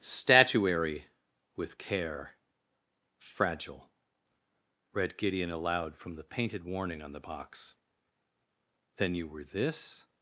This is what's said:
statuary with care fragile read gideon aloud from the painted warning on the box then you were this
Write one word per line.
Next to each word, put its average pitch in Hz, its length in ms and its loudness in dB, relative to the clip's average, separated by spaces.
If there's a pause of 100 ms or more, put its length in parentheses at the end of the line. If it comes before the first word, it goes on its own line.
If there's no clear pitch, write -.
statuary 92 1000 6 (500)
with - 220 -6
care 80 580 -4 (840)
fragile - 720 -6 (1000)
read 92 220 0
gideon 92 360 0
aloud 82 440 -2
from 85 200 -12
the 78 80 -14
painted 110 400 -4
warning 90 400 -6
on 73 100 -12
the 73 80 -12
box - 560 -12 (1200)
then 90 180 0
you 85 100 -4
were 76 160 -12
this 110 640 -6 (160)